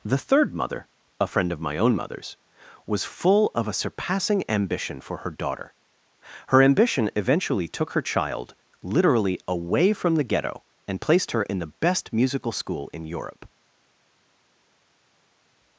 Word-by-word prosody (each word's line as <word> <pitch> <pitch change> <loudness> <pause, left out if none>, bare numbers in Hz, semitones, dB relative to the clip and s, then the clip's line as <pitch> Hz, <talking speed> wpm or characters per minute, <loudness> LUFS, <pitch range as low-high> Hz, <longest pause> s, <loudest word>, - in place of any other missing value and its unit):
The 135 - +1
third 280 - +3
mother, - - -5 0.3
a - - +2
friend 90 -1 0
of 85 -2 -6
my 75 -2 -3
own 115 +4 +4
mother's, 95 - -7 0.5
was 105 -2 -1
full 205 +4 +3
of 115 -2 -1
a 105 - -4
surpassing 195 - -1
ambition 100 -10 -2
for - - -8
her - - -6
daughter; - - -6 0.7
her 130 0 +8
ambition 135 - +4
eventually 105 - +1
took - - -4
her - - +1
child - - -3 0.3
literally 100 -5 +2
away 90 - +2
from 175 -5 +1
the 150 - +2
ghetto 120 - -3 0.2
and 95 -1 -5
placed 175 +4 +3
her 115 - +1
in 100 -1 -4
the 80 -4 -7
best 175 -7 0
musical 130 +1 +1
school 70 -9 -5
in 80 - -9
Europe. 80 +1 -9
115 Hz, 150 wpm, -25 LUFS, -, 0.7 s, her